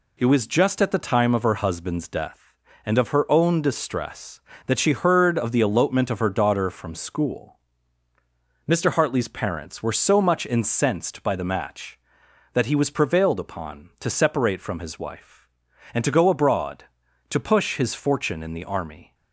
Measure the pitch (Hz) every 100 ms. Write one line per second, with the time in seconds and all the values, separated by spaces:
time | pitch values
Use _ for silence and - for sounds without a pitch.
0 | _ _ 127 135 107 156 190 - 196 190
1 | - 127 120 120 117 104 98 87 90 85
2 | 82 82 76 - _ _ _ - - 113
3 | 117 143 - 156 170 170 147 - - 85
4 | 71 - - - _ - - - 165 127
5 | 175 180 180 165 117 117 104 107 139 131
6 | 123 110 107 92 104 98 95 - 87 82
7 | - - 147 - 104 _ _ _ _ _
8 | _ _ _ _ _ _ - 165 180 -
9 | 147 127 117 - 107 80 76 - 113 -
10 | - 202 185 165 - 117 104 - 139 90
11 | - - 107 92 90 92 69 - - -
12 | _ _ _ _ _ 123 117 147 143 -
13 | 139 180 190 104 85 - 80 73 78 _
14 | - - 156 151 117 92 - 87 82 -
15 | 78 80 _ _ _ _ _ _ - 120
16 | 120 151 180 151 143 104 71 - - _
17 | _ _ _ 254 - 214 - - 120 -
18 | 143 135 - 82 80 82 - 98 82 76
19 | - _ _